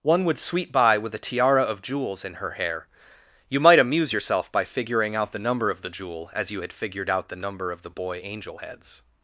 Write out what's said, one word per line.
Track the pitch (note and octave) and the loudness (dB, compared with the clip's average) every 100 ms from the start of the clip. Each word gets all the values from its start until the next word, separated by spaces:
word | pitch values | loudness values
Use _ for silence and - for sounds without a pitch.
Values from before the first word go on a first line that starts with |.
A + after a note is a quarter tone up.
One | C#3+ F3 | 4 4
would | F3+ C#3+ | 4 0
sweep | - F3 F3 | -2 -4 0
by | C3 A#2 G#2+ | 4 6 4
with | A2 | 0
a | G#2+ | -8
tiara | - A#2+ B2+ C3+ | -4 2 4 4
of | A#2 G#2 | 2 -2
jewels | F#2+ C#3 A#2+ F#2+ | -6 -4 -4 -6
in | F#2+ | -10
her | F2 F#2 | -8 -10
hair; | - F2 E2 - _ - - _ _ _ | -4 -6 -6 -12 _ -20 -20 _ _ _
you | C#3 | 6
might | D#3+ E3 | 8 8
amuse | B2 D#3 D3+ | 6 2 0
yourself | G#2+ - G2 - | -2 0 -2 0
by | G#2 | -2
figuring | F#2 - A2+ A#2 G#2+ | -2 -6 -2 0 0
out | G#2+ G#2 | -2 -4
the | G#2+ | -4
number | A2 B2 G#2+ | -2 0 -2
of | F2+ | -2
the | F#2 | -8
jewel, | F2 F#2 E2 E2 | -8 -8 -8 -8
as | - G2+ | -6 -6
you | G2+ | -6
had | F2 | -8
figured | - G#2+ F#2+ F#2+ | -8 -8 -6 -2
out | F#2 - | -2 -2
the | F#2 | -8
number | G2 F#2+ F2+ | -8 -6 -8
of | F2 | -8
the | F2 | -10
boy | E2+ F#2 F2+ | -8 -6 -6
angel' | G2 G#2+ F2+ | -8 -10 -12
heads. | E2 E2 - - - _ _ | -12 -14 -14 -18 -20 _ _